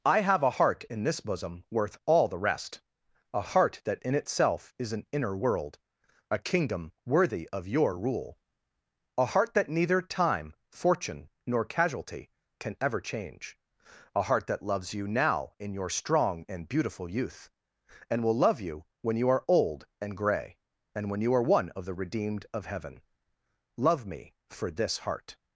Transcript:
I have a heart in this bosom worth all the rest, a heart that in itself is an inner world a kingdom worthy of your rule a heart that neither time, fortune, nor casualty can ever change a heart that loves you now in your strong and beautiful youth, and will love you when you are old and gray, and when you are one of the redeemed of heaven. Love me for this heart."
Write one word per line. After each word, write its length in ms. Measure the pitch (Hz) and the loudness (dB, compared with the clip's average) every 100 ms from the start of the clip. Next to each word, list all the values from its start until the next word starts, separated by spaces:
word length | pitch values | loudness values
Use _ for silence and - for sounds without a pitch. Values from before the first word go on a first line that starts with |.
I 160 | 139 185 | 4 4
have 200 | 196 185 | 4 4
a 160 | 135 - | 4 4
heart 260 | 151 90 | 2 2
in 180 | - 110 | -6 -2
this 160 | 117 - | -2 -2
bosom 440 | - 92 90 87 - | -4 -4 -6 -10 -4
worth 300 | 110 104 - - | -2 -2 -4 4
all 200 | 165 110 | 4 4
the 120 | 90 | 0
rest, 420 | 101 82 - - _ _ _ _ _ | -2 -2 -6 -14 _ _ _ _ _
a 60 | 107 | -6
heart 400 | 98 185 143 - | 2 4 4 2
that 180 | - - | -6 -4
in 140 | 127 | 0
itself 580 | 143 - - 139 85 - - | -2 -2 2 2 2 -8 -8
is 140 | 117 | -6
an 120 | 107 - | -6 -4
inner 260 | 147 113 98 | -4 -2 0
world 400 | 123 95 76 - _ _ _ _ _ | 0 0 -4 -12 _ _ _ _ _
a 80 | 104 | -4
kingdom 520 | - 185 139 95 80 _ | 0 0 0 -2 -6 _
worthy 420 | - 151 175 98 78 | 0 2 2 0 -6
of 140 | 98 90 | -8 -2
your 280 | 135 131 | 2 2
rule 440 | 90 117 104 62 - _ _ _ _ _ _ _ | 0 -2 -4 -6 -16 _ _ _ _ _ _ _
a 120 | - 127 | 0 2
heart 260 | 185 220 | 2 4
that 160 | 208 185 | 2 2
neither 320 | 160 170 185 | 0 2 2
time, 540 | 180 - 170 95 78 - _ | 0 0 2 0 -4 -16 _
fortune, 580 | - 175 175 - 76 - _ | 0 2 2 -2 -10 -14 _
nor 200 | - 120 | -2 -2
casualty 680 | 107 - 170 117 - 71 65 _ _ _ | -2 0 0 -2 -10 -12 -14 _ _ _
can 160 | 107 98 | -10 -2
ever 180 | 135 110 | -2 -2
change 600 | - 120 85 - - - _ _ _ - - | -6 -8 -10 -14 -18 -18 _ _ _ -20 -4
a 80 | 101 | -4
heart 240 | 98 123 - | 2 2 2
that 160 | 104 | -4
loves 280 | 101 98 90 | -2 -2 -2
you 160 | 104 101 | -6 -2
now 460 | 113 151 90 67 _ | 0 2 0 -4 _
in 120 | 101 | -8
your 200 | 98 92 | -6 -4
strong 540 | - - 156 113 85 80 | -4 0 2 2 -2 -8
and 180 | 92 80 | -10 -4
beautiful 400 | 143 120 - 87 | -2 -2 -6 -6
youth, 440 | 104 101 - - _ _ _ _ - - | -4 -4 -8 -20 _ _ _ _ -20 -4
and 140 | 117 | 0
will 120 | 113 | 2
love 240 | 113 190 151 | 4 2 2
you 260 | 90 76 - _ | -6 -8 -12 _
when 140 | 117 113 | -2 0
you 120 | 127 | 2
are 160 | 131 - | 2 4
old 380 | 180 92 73 - _ | 4 4 -4 -14 _
and 160 | 104 98 | -8 0
gray, 400 | 104 92 53 - _ _ _ | 2 2 -2 -18 _ _ _
and 160 | 107 104 | -6 -2
when 100 | 101 | 0
you 100 | 113 | 2
are 120 | 127 | 2
one 260 | 120 190 90 | 4 2 2
of 100 | 98 | -8
the 80 | 92 | -8
redeemed 540 | 90 90 113 104 104 - | -6 -4 -2 -2 -4 -6
of 100 | 110 | -8
heaven. 380 | 98 98 76 64 _ _ _ _ _ _ _ - | -6 -8 -8 -14 _ _ _ _ _ _ _ 0
Love 300 | 139 160 104 | 2 2 -4
me 260 | 73 - _ _ | -10 -12 _ _
for 220 | - 98 | -8 -6
this 260 | 80 107 - | -2 -4 -2
heart." 400 | - 82 - - _ | -4 -6 -10 -20 _